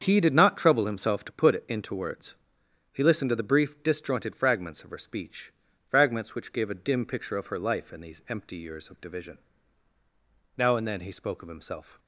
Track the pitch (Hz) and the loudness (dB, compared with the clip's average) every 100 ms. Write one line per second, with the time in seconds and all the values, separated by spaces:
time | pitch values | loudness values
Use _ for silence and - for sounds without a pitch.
0 | - 202 165 139 190 - 165 127 104 101 | 4 4 6 6 6 6 4 4 2 0
1 | 113 104 - - 160 95 - 110 - 98 | 0 -2 -4 2 4 4 -4 -6 -4 -6
2 | 85 - - - _ _ _ _ _ - | -6 -8 -14 -20 _ _ _ _ _ 2
3 | 147 156 135 117 101 143 143 - 156 147 | 4 4 2 -2 2 2 2 -2 -2 -2
4 | - 123 110 - 135 110 87 76 76 87 | -2 -4 -4 -2 0 0 -4 -12 -14 -14
5 | - 107 80 - - _ _ _ _ 135 | -8 -8 -8 -14 -20 _ _ _ _ 2
6 | 143 117 107 120 - 127 104 95 113 127 | 2 0 -4 -10 -6 -4 -4 -2 -2 -2
7 | 117 123 - 101 - 95 104 101 - 85 | -2 -6 -4 -6 -4 -4 -2 -2 -6 -14
8 | 82 80 - 110 - 90 82 80 - - | -14 -16 -10 -10 -8 -12 -10 -12 -14 -16
9 | 87 90 87 - _ _ _ _ _ _ | -12 -12 -12 -18 _ _ _ _ _ _
10 | _ _ _ _ _ - 123 120 110 101 | _ _ _ _ _ -2 0 2 -2 -6
11 | 90 - 107 92 82 80 - 80 - - | -8 -8 -8 -8 -10 -14 -10 -12 -12 -20